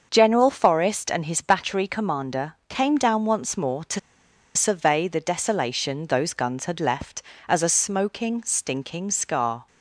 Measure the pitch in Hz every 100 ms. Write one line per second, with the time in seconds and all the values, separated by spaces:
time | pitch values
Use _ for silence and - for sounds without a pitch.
0 | _ 220 220 233 262 - 196 160 185 208
1 | - 175 156 170 - 190 - 196 196 -
2 | 208 143 135 131 147 _ _ - 269 294
3 | 240 220 220 220 247 - 143 135 160 202
4 | _ _ _ _ _ - - 185 156 151
5 | 180 160 - 175 - 202 120 - - 139
6 | 160 131 147 - 123 131 - 170 147 131
7 | - - - - - 170 165 - - 196
8 | 202 - 226 233 - - - 135 139 170
9 | 196 196 - 143 120 117 - _